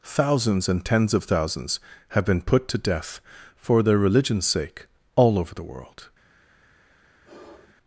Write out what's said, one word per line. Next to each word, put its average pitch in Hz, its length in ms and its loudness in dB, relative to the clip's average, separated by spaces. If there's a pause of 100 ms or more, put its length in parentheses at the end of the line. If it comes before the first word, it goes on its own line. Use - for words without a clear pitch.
Thousands 117 640 0
and 90 160 -2
tens 113 300 2
of 101 120 0
thousands 78 540 -4 (300)
have 98 160 -2
been 90 160 2
put - 280 0
to - 80 -4
death - 440 -6 (340)
for 117 280 2
their 107 140 4
religion's 101 500 2
sake - 400 -6 (280)
all 117 220 4
over 85 160 -4
the - 100 -12
world. - 460 -18 (1800)